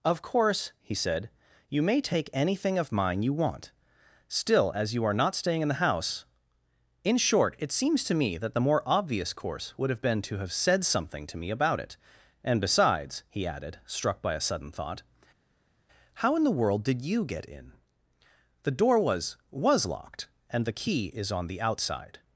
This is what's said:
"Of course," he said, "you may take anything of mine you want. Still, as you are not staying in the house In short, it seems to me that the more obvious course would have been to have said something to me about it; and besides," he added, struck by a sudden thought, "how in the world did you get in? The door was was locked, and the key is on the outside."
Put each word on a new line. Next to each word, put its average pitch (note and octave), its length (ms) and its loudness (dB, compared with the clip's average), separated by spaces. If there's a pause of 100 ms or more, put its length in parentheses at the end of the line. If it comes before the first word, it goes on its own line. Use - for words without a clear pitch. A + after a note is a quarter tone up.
"Of E3 180 0
course," G#3+ 500 0 (100)
he - 140 -4
said, F2+ 340 -2 (400)
"you D3 120 0
may A3 200 2
take - 320 -2
anything F#3 440 0
of E3+ 140 -2
mine F#2+ 300 2
you B2+ 120 2
want. C#3+ 380 -4 (560)
Still, E3+ 480 2
as G#2+ 180 0
you A#2+ 100 0
are G#2 100 2
not C3+ 220 2
staying E3 260 0
in D3+ 60 2
the D3 160 0
house G2 420 0 (800)
In A3+ 140 4
short, D#3 400 4
it C#3+ 140 -4
seems C#4 320 2
to - 100 0
me B2 240 2
that A2 160 -4
the A#2+ 140 4
more D3 180 4
obvious C3+ 480 0
course - 420 -8
would C3+ 140 -2
have B2 140 -2
been A2+ 180 2
to G2+ 160 -6
have F#2+ 160 -6
said F3+ 320 2
something D2+ 400 -2
to F2 120 -12
me E2+ 120 -6
about B2+ 300 0
it; - 180 -12 (460)
and A#2 180 2
besides," F#2+ 680 2
he F#2 200 -4
added, D2+ 400 -8
struck - 340 -2
by F2 140 -2
a D2 120 -4
sudden D2 240 -4
thought, D#2+ 300 -8 (1200)
"how C4 140 2
in D#4+ 80 2
the A#3+ 140 2
world G#2+ 260 2
did B2+ 180 0
you F#3+ 240 -2
get E2+ 200 -8
in? C2+ 280 -16 (880)
The C#3 160 -4
door A#3 220 4
was G#2 380 0 (120)
was F3 380 2
locked, - 420 -10 (220)
and A#2 160 -2
the A2+ 100 -4
key C#3+ 300 -2
is G2+ 240 -6
on F2+ 160 -2
the F2+ 140 -8
outside." - 580 -4 (160)